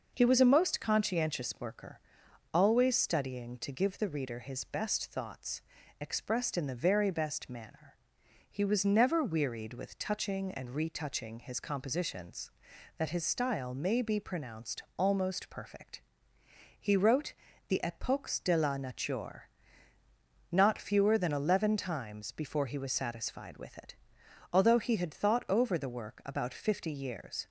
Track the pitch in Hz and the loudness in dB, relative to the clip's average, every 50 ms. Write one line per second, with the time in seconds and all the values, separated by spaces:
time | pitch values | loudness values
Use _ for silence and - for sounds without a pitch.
0 | _ _ _ - 240 233 254 233 254 247 254 311 370 - - - - - 214 214 | _ _ _ 4 6 6 8 8 8 8 8 6 4 2 -2 -4 0 2 2 2
1 | 214 - 185 170 160 156 - - 123 - - - 123 113 117 - - - - - | 2 2 0 0 0 0 -2 -4 -6 -8 -8 -8 -8 -10 -8 -10 -14 -14 -14 -16
2 | _ _ - - - - - - _ _ - 170 190 214 226 240 254 262 247 - | _ _ -20 -20 -20 -20 -20 -20 _ _ 2 4 4 6 6 4 4 4 2 0
3 | - - - 151 131 135 127 123 120 120 123 123 - - 135 - 190 196 190 - | 0 0 0 0 0 -2 -6 -6 -6 -8 -8 -8 -8 -10 -2 0 0 -2 0 -2
4 | 214 180 143 147 131 123 117 123 - - 135 131 - - - 151 214 208 - - | -4 -2 -2 -4 -4 -4 -6 -8 -8 -8 -8 -8 -8 -6 -4 -4 -2 -2 -4 -6
5 | - - - 135 117 110 95 - - - - - _ _ - - - - - _ | -6 -6 -6 -6 -6 -6 -10 -10 -10 -10 -10 -10 _ _ -20 -20 -20 -20 -12 _
6 | 147 - - - _ - 220 247 247 - - 175 151 139 127 120 131 180 202 208 | -8 -6 -6 -8 _ -2 -2 -2 -2 -2 -2 -2 -2 -2 -4 0 2 2 4 4
7 | 208 202 165 160 156 151 - - - - 123 120 113 - - - - 143 _ _ | 2 0 0 -2 -2 -2 -4 -10 -10 -10 -10 -10 -12 -14 -18 -20 -20 -20 _ _
8 | _ _ _ _ _ _ _ - _ _ _ - 202 190 208 190 - 202 202 214 | _ _ _ _ _ _ _ -20 _ _ _ -2 0 0 2 2 2 4 6 6
9 | 240 262 320 330 294 185 156 160 147 131 117 113 110 110 123 120 117 - - _ | 4 4 4 0 0 0 0 0 0 0 -2 -4 -8 -8 -8 -8 -10 -10 -10 _
10 | - - 208 - - - 196 190 190 190 - - 131 120 123 147 160 160 _ - | -4 -4 -2 -2 -2 -4 -2 -2 -4 -4 -6 -6 -8 -4 -4 -2 -4 -4 _ -6
11 | 160 139 - - 123 110 113 117 - - 123 - - - 147 139 - 135 127 175 | -8 -6 -6 -6 -6 -8 -10 -10 -10 -8 -10 -10 -6 -6 -6 -6 -4 -4 -4 -2
12 | 175 - - 98 87 87 - - - - _ _ - - - - - - _ _ | -2 -4 -6 -8 -10 -10 -12 -12 -14 -14 _ _ -20 -20 -20 -20 -20 -20 _ _
13 | 160 156 165 175 - - - - 247 262 214 143 127 127 127 131 151 185 226 247 | -4 -2 -2 -2 -2 -2 -2 -2 -2 -2 0 -2 -2 -4 -4 -2 0 2 2 2
14 | 233 220 214 208 - - 185 160 139 120 113 110 113 - - - - _ _ - | 2 0 -2 -2 -2 -4 -4 -4 -4 -6 -8 -10 -10 -10 -10 -10 -12 _ _ 0
15 | 185 196 202 196 185 185 185 - - _ - - 107 - - - - _ - - | 2 2 2 2 0 0 -2 -6 -10 _ -10 -12 -10 -10 -14 -16 -16 _ -18 -20
16 | _ _ _ _ _ _ _ _ _ _ - - - - - _ - - 202 190 | _ _ _ _ _ _ _ _ _ _ -20 -20 -20 -20 -20 _ 0 2 4 6
17 | 185 220 240 285 302 - - _ - - - _ _ _ 196 - - 170 - _ | 6 6 6 4 2 -4 -14 _ -20 -20 -20 _ _ _ -2 0 0 -4 -4 _
18 | - - 262 277 - - - - _ - 170 160 156 143 139 139 135 127 - - | 0 0 0 0 0 -6 -8 -4 _ 2 4 4 4 2 0 -2 -4 -6 -6 -6
19 | - - 135 113 95 92 - - - _ _ _ _ _ - - - _ _ _ | -4 -4 -4 -4 -4 -8 -10 -14 -18 _ _ _ _ _ -20 -20 -20 _ _ _
20 | _ _ _ _ _ _ _ _ _ _ 170 185 196 214 202 - - - 202 202 | _ _ _ _ _ _ _ _ _ _ 4 6 6 6 4 0 -2 2 4 4
21 | 196 208 220 214 175 160 147 143 143 156 180 190 208 214 214 202 - 185 170 139 | 6 6 4 4 2 0 0 0 4 4 4 4 4 2 0 0 -2 -4 -4 -4
22 | 117 107 104 107 104 - - - 151 - - 151 139 120 131 139 131 131 - - | -4 -8 -10 -10 -12 -10 -6 -8 -8 -2 0 -2 -2 0 -2 -6 -4 -4 -4 -4
23 | 139 120 117 117 - - - - 104 95 - - - - - - - - - - | -4 -4 -4 -6 -8 -8 -8 -10 -12 -12 -12 -12 -12 -12 -12 -16 -16 -16 -20 -20
24 | - _ - _ - - - - - - - 185 185 226 233 240 - - 233 180 | -20 _ -20 _ -20 -20 -20 -20 -12 2 4 4 6 6 4 4 4 2 0 0
25 | 180 160 - - - 208 226 240 - - 190 226 247 226 190 147 139 127 120 123 | 0 -4 -4 0 2 2 2 2 2 2 2 2 2 2 0 -2 -2 -4 -4 -6
26 | 107 110 - - - - 135 143 127 123 - - - 214 208 - - 160 147 139 | -8 -8 -10 -10 -12 -6 -4 -4 -4 -4 -6 -2 -2 -2 -2 0 -4 -6 -6 -4
27 | 135 131 113 87 - - - - - _ | -6 -6 -6 -8 -10 -10 -10 -12 -10 _